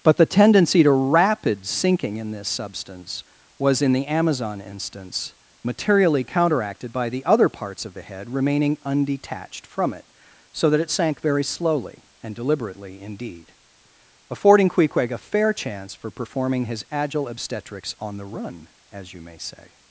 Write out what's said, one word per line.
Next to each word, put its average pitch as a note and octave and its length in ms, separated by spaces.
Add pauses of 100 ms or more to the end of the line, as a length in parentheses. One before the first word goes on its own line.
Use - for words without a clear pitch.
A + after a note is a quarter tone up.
But D#3 140
the E3 80
tendency G3+ 580
to C#3+ 80
rapid C3+ 720
sinking D3+ 520
in A2 140
this G#2 180
substance G2 720 (360)
was C#3 220
in C3+ 120
the C3+ 140
amazon C#3 520
instance G2+ 760 (280)
materially D#3+ 600
counteracted B2+ 680
by A#2+ 160
the B2+ 160
other G3+ 240
parts - 380
of F#2+ 80
the F#2+ 80
head G2+ 320
remaining C#3+ 440
undetached C#3 920
from E3 260
it, F2+ 120 (460)
so D#3 200
that D3+ 80
it D#3+ 100
sank D#3+ 320
very C#3+ 220
slowly D3 600 (200)
and G#2+ 100
deliberately G2+ 680
indeed, G2 540 (800)
affording G3+ 380
Queequeg D3 420
a A#2 80
fair G#3+ 340
chance G2 400
for - 160
performing B2+ 560
his A2 260
agile D3 360
obstetrics A2 720
on G#2 180
the G2+ 80
run, G2+ 440 (220)
as F#2+ 220
you F2+ 80
may E2+ 160
say. - 380 (140)